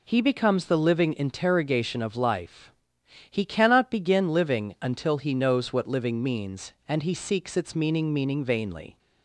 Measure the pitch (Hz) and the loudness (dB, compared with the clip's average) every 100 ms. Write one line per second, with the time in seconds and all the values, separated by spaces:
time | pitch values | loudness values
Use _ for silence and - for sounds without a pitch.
0 | - 233 247 - 220 190 - 165 160 170 | 0 0 2 2 2 2 2 2 4 4
1 | 165 143 143 - 180 180 143 123 113 120 | 2 0 -4 -2 0 0 2 0 0 -4
2 | 113 117 123 101 85 - - _ _ _ | -4 0 0 -2 -6 -18 -20 _ _ _
3 | _ - - - 196 - 226 254 247 226 | _ -20 -8 -6 -4 2 6 6 4 -4
4 | 170 190 185 160 160 120 104 - 127 123 | 2 2 4 2 2 0 -2 -6 -6 -2
5 | 165 147 143 131 131 127 120 127 - 131 | -2 -2 -2 0 2 2 0 -4 -2 -2
6 | 120 117 131 117 98 95 - _ - 156 | -2 -2 -2 -4 -6 -10 -14 _ -4 -4
7 | 151 175 - 196 - 185 170 160 156 160 | -2 -6 -2 -4 -2 -6 -4 -2 0 0
8 | 156 147 135 143 127 113 107 82 - _ | 0 0 0 -2 0 -2 -2 -8 -14 _
9 | _ _ | _ _